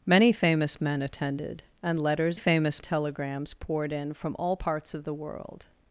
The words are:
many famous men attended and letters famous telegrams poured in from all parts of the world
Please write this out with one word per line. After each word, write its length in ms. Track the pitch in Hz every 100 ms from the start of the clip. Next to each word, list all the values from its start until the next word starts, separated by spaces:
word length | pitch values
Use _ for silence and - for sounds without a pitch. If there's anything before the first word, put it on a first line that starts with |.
many 260 | - 185 233
famous 500 | - 170 156 151 -
men 200 | 147 147
attended 600 | 139 - 143 139 151 165 _ _
and 180 | 175 165
letters 380 | 151 151 160
famous 500 | 170 180 165 151 147
telegrams 680 | - 156 147 143 139 139 147
poured 400 | - - 156 151
in 200 | 147 143
from 220 | 151 160 -
all 180 | 175 185
parts 380 | - 156 -
of 100 | 156
the 100 | 151
world 520 | 151 151 - - - - _ _